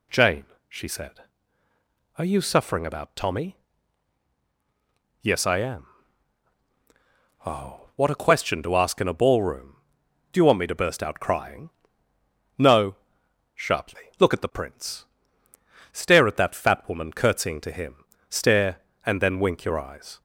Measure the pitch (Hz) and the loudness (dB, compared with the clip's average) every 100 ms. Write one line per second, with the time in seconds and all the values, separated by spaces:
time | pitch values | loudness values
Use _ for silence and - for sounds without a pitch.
0 | _ - 113 73 - _ _ - - - | _ 4 4 2 -12 _ _ -14 -12 -10
1 | 71 _ _ _ _ _ _ _ _ _ | -14 _ _ _ _ _ _ _ _ _
2 | _ - 175 196 - 160 - 87 82 76 | _ -8 -2 0 2 0 0 -6 -6 -10
3 | 76 - 98 92 180 _ _ _ _ _ | -12 -8 -6 -4 -8 _ _ _ _ _
4 | _ _ _ _ _ _ _ _ _ _ | _ _ _ _ _ _ _ _ _ _
5 | _ _ 110 87 98 90 123 101 - _ | _ _ -2 0 0 -2 -4 -8 -16 _
6 | _ _ _ _ _ _ _ _ _ _ | _ _ _ _ _ _ _ _ _ _
7 | _ _ _ _ 85 73 67 - - - | _ _ _ _ -10 -10 -12 -18 -20 -2
8 | 139 143 - 156 - 82 87 90 90 - | -2 0 2 2 0 -6 0 0 0 -2
9 | 92 85 127 120 95 65 67 _ _ _ | -4 2 2 4 0 -6 -14 _ _ _
10 | _ _ _ 185 156 104 87 87 87 - | _ _ _ 4 4 4 0 -2 -4 -4
11 | 78 - - 87 71 69 160 _ _ _ | -8 -6 -4 -4 -4 -18 -20 _ _ _
12 | _ _ _ _ _ - 135 113 101 95 | _ _ _ _ _ 2 6 6 4 -6
13 | _ _ _ _ _ - - 80 - - | _ _ _ _ _ -16 -4 -4 -4 -20
14 | - _ 185 - - - - _ - - | -20 _ 2 2 -4 -8 -12 _ -14 -14
15 | _ _ _ _ _ _ _ _ - - | _ _ _ _ _ _ _ _ -20 -14
16 | - 170 113 - 90 - 117 98 - 82 | 4 6 6 2 -2 0 0 0 -2 -8
17 | 80 - 120 92 90 78 87 76 76 69 | -8 0 0 0 -6 -8 -10 -10 -12 -14
18 | _ _ _ - 123 104 98 90 _ _ | _ _ _ -2 2 4 2 -4 _ _
19 | - 98 95 92 98 82 98 80 67 73 | -4 0 -2 0 -2 -2 -4 -6 -6 -18
20 | - - | -20 -20